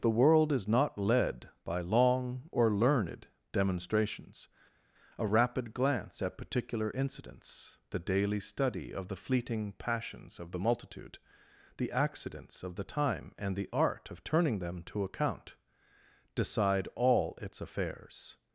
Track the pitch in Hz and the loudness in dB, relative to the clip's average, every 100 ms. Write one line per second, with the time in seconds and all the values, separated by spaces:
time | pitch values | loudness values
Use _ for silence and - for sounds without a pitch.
0 | 117 110 139 160 156 135 101 113 147 - | 4 6 6 6 6 2 2 2 2 2
1 | 101 120 82 - - _ - 87 87 113 | 4 4 4 -2 -14 _ -4 -2 2 4
2 | 127 127 127 123 131 - 113 101 123 143 | 6 4 -2 -6 -4 2 4 4 4 4
3 | 85 82 - _ _ 101 98 90 - 110 | 0 -6 -14 _ _ 2 2 0 2 2
4 | 107 - 80 - - _ _ _ _ _ | 2 -4 -12 -16 -18 _ _ _ _ _
5 | _ - 107 110 123 - 120 117 135 123 | _ -4 2 4 4 0 -4 0 0 0
6 | 85 - 92 - 95 127 - 113 107 127 | -4 -4 -4 -4 -4 -4 -2 -2 -2 -2
7 | 135 - - - - - - - _ 90 | -4 -4 -14 -16 -12 -12 -12 -16 _ -6
8 | 87 95 101 104 - - 135 104 64 76 | 2 2 2 0 -4 -2 -2 -2 -6 -6
9 | 95 95 - 127 120 110 104 - - 117 | -6 -8 0 0 0 -4 -4 -6 -4 -4
10 | - - 107 - 87 90 107 120 - - | -4 -12 -16 -12 -6 0 2 0 -4 -14
11 | - - _ _ _ _ - - 127 123 | -14 -18 _ _ _ _ -20 -6 -2 0
12 | 147 - - 78 73 - 92 90 95 - | 0 -2 -6 -8 -12 -8 -8 -6 -6 -2
13 | 143 85 85 - 101 95 98 131 156 - | 0 -2 -8 -6 -4 -2 -2 0 0 -2
14 | - 95 - 160 165 104 87 90 - 107 | -12 -12 -2 0 2 0 -4 -6 -6 -4
15 | 98 - 147 - - - _ _ _ _ | -4 -2 -4 -4 -14 -20 _ _ _ _
16 | _ _ _ - 104 - 98 98 92 - | _ _ _ -4 -2 2 2 2 -2 0
17 | 127 113 82 - 98 - 82 - 87 - | 2 4 0 -6 -10 -8 -8 -4 -4 -4
18 | - - - - _ | -12 -12 -12 -16 _